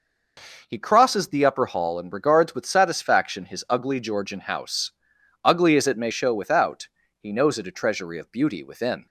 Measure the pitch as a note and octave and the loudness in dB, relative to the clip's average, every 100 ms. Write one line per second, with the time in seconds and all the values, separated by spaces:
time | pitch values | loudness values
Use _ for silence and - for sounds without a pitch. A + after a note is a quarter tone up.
0 | _ _ _ - - - _ A2+ - G#3+ | _ _ _ -20 -20 -20 _ -12 2 4
1 | B3+ G#3 D#3 C#3+ C#3 C3+ A#2+ F#2 E2+ F2 | 6 2 -4 2 2 2 -2 -2 -4 -6
2 | F2 G2 C#3+ D#3+ E3 B2+ - F#3+ F#3 D#3+ | -8 -4 4 4 4 -2 -2 2 2 0
3 | - G#2 - G2 F#2 F#2 - B2 B2+ C3 | 2 2 2 -10 -10 -12 -4 -4 -2 -6
4 | A2 G2+ G2+ G2 - E2 B1 - - _ | -4 -6 -6 -10 -6 -8 -6 -8 -8 _
5 | _ _ _ _ - E3+ F3 D3 C3+ A2 | _ _ _ _ 2 4 6 4 2 -2
6 | A#2 - C3 A2 F#2 D#3+ F#2 - - _ | -4 -2 -2 -2 0 0 0 -4 -20 _
7 | _ _ G#2 G#2 D3 A#2 F#2 - A#2 G2 | _ _ -8 0 0 0 -10 -4 -4 -4
8 | F2 E2 - A2 D3+ F2 C2+ D#2 A#2 D#2+ | -8 -12 -10 -4 -4 -4 -12 -8 -6 -6
9 | _ | _